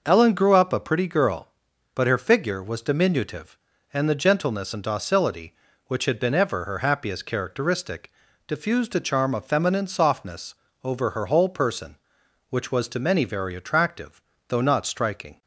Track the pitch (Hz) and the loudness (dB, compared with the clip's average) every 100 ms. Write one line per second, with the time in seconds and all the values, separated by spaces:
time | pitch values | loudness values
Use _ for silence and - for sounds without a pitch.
0 | - 196 233 185 196 190 - 110 - 160 | 4 6 6 4 6 6 6 0 0 -2
1 | 185 160 123 85 - _ _ _ _ - | 0 2 2 0 -10 _ _ _ _ -2
2 | 127 127 - 233 123 95 95 113 - 147 | 2 2 4 2 2 -6 -6 -6 -2 2
3 | 185 156 104 85 76 _ _ _ _ 143 | 2 2 -2 -8 -14 _ _ _ _ -2
4 | 151 143 185 196 143 107 95 107 104 104 | -2 2 2 2 0 -4 -6 -6 -4 -6
5 | - 196 147 90 82 _ _ _ _ 127 | 0 0 0 -4 -14 _ _ _ _ -2
6 | - 113 123 147 196 92 87 95 135 143 | -2 0 0 0 0 -2 -4 -2 0 0
7 | 107 92 - 107 90 - 147 180 - 82 | -2 -8 -6 -6 -6 -4 -2 -2 -4 -12
8 | - _ _ _ - 147 208 247 233 175 | -12 _ _ _ -10 -6 -2 -2 0 -4
9 | - 135 135 113 - 151 175 196 190 - | -2 0 0 -2 -2 0 2 -2 -4 2
10 | 156 131 95 87 - - _ _ 131 123 | 2 2 -6 -12 -14 -18 _ _ -6 -2
11 | 117 110 95 151 185 185 127 - 76 76 | -2 -2 2 2 2 0 -2 -2 -12 -16
12 | _ _ _ _ _ 127 - 127 117 123 | _ _ _ _ _ -4 0 -2 -2 -2
13 | 143 190 113 101 95 90 - 156 165 - | 0 2 0 -2 -4 -8 -2 0 0 -4
14 | 76 _ _ _ _ 120 131 127 - - | -16 _ _ _ _ 0 2 0 -2 -4
15 | 113 101 73 73 | -4 -4 -16 -18